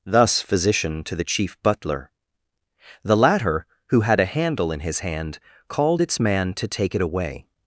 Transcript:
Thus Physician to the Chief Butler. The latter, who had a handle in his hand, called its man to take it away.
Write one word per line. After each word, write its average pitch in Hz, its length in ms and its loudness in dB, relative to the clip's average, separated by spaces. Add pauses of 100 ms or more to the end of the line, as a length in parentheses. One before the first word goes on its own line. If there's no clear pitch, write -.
Thus 110 360 4
Physician 82 640 0
to - 120 -8
the 85 80 -4
Chief - 380 -4
Butler. 73 500 -2 (920)
The 107 140 4
latter, 113 500 2 (200)
who 120 140 4
had 104 180 2
a 92 60 2
handle 147 460 -2
in 76 80 -6
his 78 200 -6
hand, 80 400 -6 (280)
called 160 340 0
its - 200 -2
man 95 340 0
to - 140 -6
take 98 260 -2
it 95 80 0
away. 82 460 -4 (180)